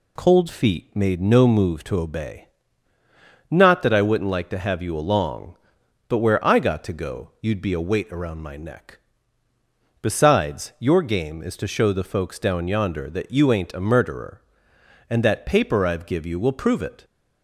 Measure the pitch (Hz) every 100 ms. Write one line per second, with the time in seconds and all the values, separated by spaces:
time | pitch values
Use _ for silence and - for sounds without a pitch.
0 | _ - 180 180 170 - 117 82 _ 104
1 | 98 90 95 120 127 107 95 78 - 98
2 | 82 76 67 - _ _ _ _ _ _
3 | _ _ - _ _ 160 190 180 123 107
4 | 104 110 98 92 87 95 101 90 87 78
5 | 80 104 82 57 50 - _ _ _ _
6 | _ 113 113 107 151 233 110 78 - 78
7 | 73 60 62 _ 110 101 98 85 85 107
8 | 92 87 87 80 78 71 80 62 - -
9 | _ _ _ _ _ _ _ _ _ _
10 | 113 - 151 123 76 71 - _ 120 180
11 | 139 101 78 78 87 - 101 - 110 95
12 | 92 104 92 - 104 87 87 104 101 78
13 | 69 87 - 127 143 107 87 - 101 123
14 | 87 65 50 - _ _ _ _ _ _
15 | _ 117 110 98 - 202 240 113 90 85
16 | 87 87 82 87 120 135 233 240 82 -
17 | _ _ _ _